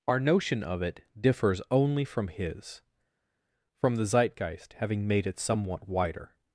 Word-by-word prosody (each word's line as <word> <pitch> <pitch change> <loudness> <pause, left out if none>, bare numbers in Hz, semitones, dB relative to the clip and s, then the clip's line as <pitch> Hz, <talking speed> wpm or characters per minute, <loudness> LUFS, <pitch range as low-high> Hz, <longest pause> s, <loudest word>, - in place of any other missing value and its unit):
Our 125 +1 +4
notion 145 - +3
of 90 +1 -5
it 90 -2 -5 0.2
differs 110 -6 +3
only 140 +2 +3
from 115 -7 -4
his, - - -8 1.0
from 125 -3 +2
the 110 - +1
Zeitgeist 120 +2 0
having 105 -1 -2
made 100 -1 +2
it 95 -1 -5
somewhat 100 -4 -2
wider.' 90 -3 -3
110 Hz, 145 wpm, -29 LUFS, 95-130 Hz, 1.0 s, Our